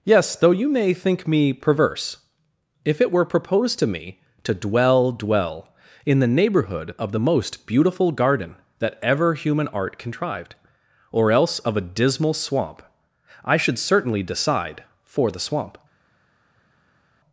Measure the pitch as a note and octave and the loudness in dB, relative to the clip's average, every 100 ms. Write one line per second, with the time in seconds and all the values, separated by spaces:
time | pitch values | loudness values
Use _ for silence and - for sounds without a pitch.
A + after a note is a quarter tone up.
0 | - G#3+ E3+ - E3+ F3 C#4+ C4 G3 F3 | 6 4 4 2 4 4 2 2 0 0
1 | F#3+ F3+ D#3+ D#3 C#3+ B2+ - D3 B2 - | 0 0 2 2 2 2 0 2 0 -2
2 | - - _ _ _ _ _ _ D3 D3+ | -12 -14 _ _ _ _ _ _ -4 0
3 | B3 F3 E3+ F3 - G3 A#3+ - B2+ F2 | 2 2 2 0 0 0 0 -2 -2 -2
4 | E2+ - _ _ - F#2+ G#2 A2+ B2+ C3 | -10 -18 _ _ -6 -4 0 2 4 4
5 | B2+ A2+ G#2+ G#2 E2+ D#2+ - _ _ - | 2 -2 0 0 0 -8 -18 _ _ -10
6 | - C3+ B2 C3 A3 F#3+ F#2+ E2+ D#2+ F2 | 0 2 4 4 2 0 -2 -8 -8 -8
7 | A2 A2 B2+ D#3+ - - - B2 F3 F3+ | -4 -2 0 0 -2 -12 -2 2 2 0
8 | F3+ B2 B2+ C3+ E2+ - _ _ A2+ - | -2 0 0 0 -4 -14 _ _ -6 -2
9 | A2+ C#3 E3+ D3+ D3+ D3+ D3 G2+ F#2+ - | -2 0 0 -2 -2 -2 -2 -4 -6 -8
10 | A#2+ - F3+ G2 E2+ - _ _ _ _ | -12 -8 -8 -8 -10 -20 _ _ _ _
11 | _ A2+ A2 A#2 E3 - A#2+ G#2 F2+ F#2+ | _ 0 4 4 2 -2 -2 -2 -4 0
12 | C3 C3 D#3 D#3 - C3+ E2 D#2+ - _ | 0 0 -2 -2 -4 -4 -4 -10 -20 _
13 | _ _ _ - - D#3 - B2 - G3 | _ _ _ -14 -2 0 0 -4 0 0
14 | B2+ G#2 F#2 F#2 - B2+ E2 D#2 - _ | 0 -4 -4 -4 -2 -2 -4 -12 -20 _
15 | _ - A#2 F2+ - D3 G#2+ - _ _ | _ -2 -2 -4 -6 -6 -8 -16 _ _
16 | _ _ _ _ _ _ _ _ _ _ | _ _ _ _ _ _ _ _ _ _
17 | _ _ _ | _ _ _